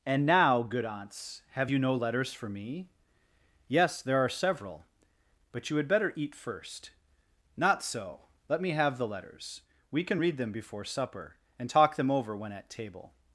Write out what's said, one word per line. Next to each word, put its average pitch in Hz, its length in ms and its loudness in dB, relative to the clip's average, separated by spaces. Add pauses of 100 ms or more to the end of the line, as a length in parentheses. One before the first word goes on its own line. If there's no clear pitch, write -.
And 139 200 2
now, 147 380 6
good 117 220 -2
aunts, 104 640 -10
have 131 200 -2
you 139 80 2
no 131 160 4
letters 123 400 0
for - 160 -10
me?" 117 400 -10 (760)
"Yes, 165 340 2
there 131 220 4
are 123 60 2
several; 98 580 -4 (640)
but - 180 -8
you 151 80 0
had 147 100 0
better 196 280 2
eat 147 180 -4
first." - 580 -12 (640)
"Not 175 280 2
so; 95 380 -8 (260)
let 165 140 0
me 185 100 -2
have 147 260 2
the 123 100 0
letters; - 540 -10 (300)
we 151 120 0
can 185 160 0
read 160 200 2
them 113 140 -4
before 104 340 -10
supper, - 500 -6 (240)
and 120 100 -6
talk 156 280 6
them 135 160 2
over 113 240 0
when 104 160 -8
at 98 180 -12
table." 98 460 -12 (200)